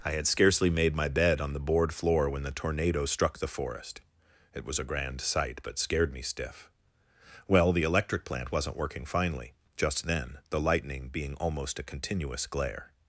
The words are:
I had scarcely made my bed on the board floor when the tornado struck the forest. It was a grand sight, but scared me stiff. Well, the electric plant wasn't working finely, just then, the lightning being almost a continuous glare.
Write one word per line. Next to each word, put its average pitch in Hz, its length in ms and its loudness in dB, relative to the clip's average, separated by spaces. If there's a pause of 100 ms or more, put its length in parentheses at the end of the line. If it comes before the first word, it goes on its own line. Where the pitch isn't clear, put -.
I 73 80 -2
had 76 160 -2
scarcely 95 420 6
made 82 260 4
my 76 120 0
bed 80 320 4
on 71 140 -2
the 73 60 -4
board 80 340 2
floor 80 360 2
when 69 140 -4
the - 80 -4
tornado 78 540 0
struck - 320 0
the 78 100 -4
forest. - 540 -8 (520)
It 67 120 -8
was 69 140 -4
a - 40 -4
grand 67 380 -4
sight, 64 420 -2
but - 140 -8
scared 80 340 2
me 65 100 -10
stiff. - 480 -8 (760)
Well, 90 240 8
the 87 120 4
electric 92 420 0
plant 64 260 -6
wasn't 76 260 -2
working 73 280 -6
finely, 82 480 -2 (220)
just - 300 0
then, 71 340 -4 (100)
the 78 100 0
lightning 69 500 0
being 71 260 -6
almost 73 440 -4
a 71 40 -8
continuous 71 640 -6
glare. 69 440 -4 (160)